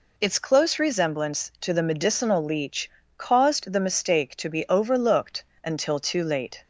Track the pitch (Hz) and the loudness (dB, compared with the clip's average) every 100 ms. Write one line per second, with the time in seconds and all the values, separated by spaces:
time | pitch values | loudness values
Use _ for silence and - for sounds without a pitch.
0 | _ _ 202 - - 269 320 - 302 208 | _ _ -2 -2 4 4 4 0 0 2
1 | 165 151 151 147 - _ - 170 165 156 | 0 0 -4 -4 -10 _ -2 0 0 0
2 | 185 - 233 185 151 156 139 - - _ | 0 0 0 0 0 -4 -4 -8 -10 _
3 | _ _ - 247 277 285 - 196 190 - | _ _ 2 4 4 2 -2 -2 0 -2
4 | - 165 135 - 165 160 - 185 220 254 | 2 0 0 -8 -6 -6 0 0 2 0
5 | 233 160 - - _ _ 165 156 - 147 | 4 2 0 -14 _ _ -8 -6 -2 -4
6 | - 175 165 139 123 - | -2 -4 -2 -4 -6 -14